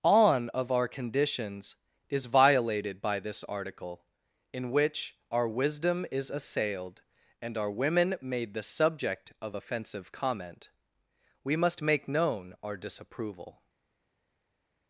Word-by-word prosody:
On 200 - +6
of 130 +1 -3
our 125 -1 +2
conditions 120 -6 -2 0.3
is 140 -1 0
violated 115 -7 +5
by 105 -1 0
this 105 +1 -1
article, 90 -3 -8 0.5
in 125 -1 -5
which 150 +2 +1
our 120 0 +1
wisdom 150 +9 0
is 135 0 -2
assailed, 100 -10 0 0.4
and 115 -1 -6
our 105 -1 -1
women 170 - +2
made 125 -5 -4
the 110 - -5
subject 155 -4 +2
of 105 -2 -7
offensive 105 -2 -4
comment. 105 -10 -5 0.7
We 140 +3 0
must 175 +1 +3
make 150 -2 +2
known 140 - -1
our 105 -1 -7
disapproval." 105 0 -6
120 Hz, 120 wpm, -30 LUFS, 105-145 Hz, 0.7 s, On